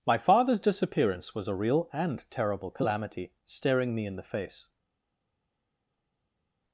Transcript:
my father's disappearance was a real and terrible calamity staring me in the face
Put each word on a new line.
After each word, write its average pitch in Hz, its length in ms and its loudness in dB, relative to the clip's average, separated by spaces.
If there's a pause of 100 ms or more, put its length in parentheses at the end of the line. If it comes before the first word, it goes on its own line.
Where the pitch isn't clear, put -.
my 120 100 4
father's 233 420 4
disappearance 143 760 0
was 101 120 -4
a 104 60 -2
real 117 400 0
and 151 380 -4
terrible 101 400 -4
calamity 104 640 -4 (120)
staring 127 480 0
me 110 140 -2
in 98 80 -6
the 92 80 -8
face - 480 -8 (2000)